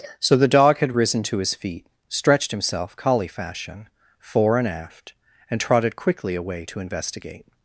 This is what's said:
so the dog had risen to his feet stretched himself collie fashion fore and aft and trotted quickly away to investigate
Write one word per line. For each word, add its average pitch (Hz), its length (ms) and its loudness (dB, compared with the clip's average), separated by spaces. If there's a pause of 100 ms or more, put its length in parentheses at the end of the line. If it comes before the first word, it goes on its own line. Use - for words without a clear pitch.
(180)
so - 160 4
the 131 120 4
dog 139 320 6
had 127 180 0
risen 117 280 0
to 110 140 -4
his 95 180 -4
feet 87 320 -10 (220)
stretched - 420 0
himself 92 460 -6
collie 117 320 0
fashion 90 640 -12 (300)
fore 110 380 2
and 123 100 0
aft 82 460 -10 (360)
and 113 120 -4
trotted 117 340 2
quickly 104 400 -2
away 87 300 -6
to - 160 -10
investigate 90 640 -10 (180)